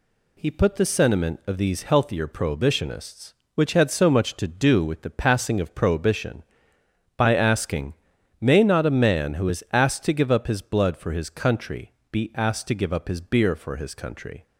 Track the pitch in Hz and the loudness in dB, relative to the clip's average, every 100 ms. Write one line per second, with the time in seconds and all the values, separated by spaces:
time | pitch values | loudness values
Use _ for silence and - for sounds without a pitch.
0 | _ _ _ _ 156 - 196 - 190 - | _ _ _ _ -8 0 0 2 -2 4
1 | 135 98 82 78 - 95 98 90 - 147 | 4 4 0 -4 -6 -2 -2 -2 0 0
2 | - 85 78 - 85 73 131 - 73 53 | 0 -6 -8 -4 -4 0 0 -2 -6 -10
3 | - - - _ _ - 151 170 151 - | -14 -20 -20 _ _ -2 0 2 2 2
4 | 175 127 - - 90 87 143 113 80 80 | 4 4 0 -6 -8 0 4 4 2 -6
5 | - - 135 123 - 110 82 - 104 80 | -10 -2 0 0 0 -4 -4 -2 0 2
6 | 107 104 - - _ _ _ _ _ _ | 0 -2 -8 -14 _ _ _ _ _ _
7 | _ - 117 104 110 110 - 82 69 - | _ 0 2 4 2 0 -2 -6 -8 -14
8 | _ _ _ _ 113 170 214 170 156 135 | _ _ _ _ 4 4 6 2 2 2
9 | 117 85 73 76 95 87 - 120 135 - | 4 2 -2 -2 -4 -4 -2 0 0 0
10 | - 147 131 117 - 104 - 104 95 82 | -4 -2 0 0 0 -6 -2 0 0 -2
11 | 87 85 78 - 127 113 - 64 - _ | -6 -6 -8 -4 -2 -2 -4 -12 -14 _
12 | _ 110 110 - 110 107 - 104 92 85 | _ -6 -4 -4 -4 -4 -6 -4 -2 -4
13 | - 90 - 123 104 80 - 69 69 - | -4 -8 0 2 2 0 -8 -10 -10 -10
14 | 62 57 - - _ | -12 -12 -16 -16 _